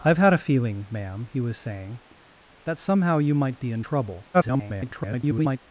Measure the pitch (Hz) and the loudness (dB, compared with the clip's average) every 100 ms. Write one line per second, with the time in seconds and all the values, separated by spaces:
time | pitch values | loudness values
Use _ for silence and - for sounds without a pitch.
0 | 151 170 196 170 - 135 120 101 101 110 | 4 6 6 4 4 2 2 -4 -6 -8
1 | 95 98 120 135 120 113 117 98 95 120 | -6 -8 -6 -4 -4 -4 -8 -8 -10 -14
2 | _ - - _ _ _ - 160 - 196 | _ -20 -20 _ _ _ -8 -6 0 2
3 | 175 160 147 147 135 127 123 113 110 147 | 4 2 2 2 0 -2 -4 -4 -2 -2
4 | 107 90 - 185 - 139 104 98 120 - | -2 -8 0 2 2 0 -2 -8 -8 -8
5 | 101 120 143 147 156 131 - | -6 -2 0 0 0 -2 -6